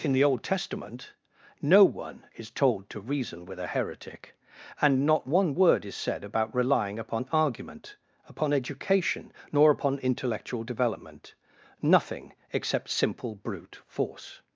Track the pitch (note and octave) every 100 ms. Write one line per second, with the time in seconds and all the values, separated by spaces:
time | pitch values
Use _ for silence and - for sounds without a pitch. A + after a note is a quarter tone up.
0 | D3+ C3 C#3+ B2+ - F#3+ - - G#2+ B2
1 | - _ _ _ - _ C#3+ F#3+ F3+ G2+
2 | D#2 - - - A2 - C3+ G2+ G2 G#2+
3 | G#2+ C#3+ A2+ E2+ F2 F2+ F2+ C#3 G2+ D#2
4 | - E2 - _ _ - - - D3 C3
5 | D3 D3 B2+ E3 F#3 C#3+ F#3 A2+ G2+ -
6 | - A#2 G2+ A2 - B2+ B2 C3 G2+ G#2+
7 | G#2+ A2+ B2 D#3 D#3 A#2 D#2+ D#2 - -
8 | _ _ - - D3+ C#3+ C3 - - G3
9 | - - - - - D3 D3+ C#3 C#3 C3+
10 | C3 A#2+ B2+ A2 - A#2 A2+ A#2+ A#2+ G2+
11 | E2 D2+ - _ _ _ - _ D3 F3
12 | - D#2 C#2 - _ C3 - B2 - -
13 | A2 - A#2+ G#2 - F#2 F2 - _ -
14 | B2 - - - _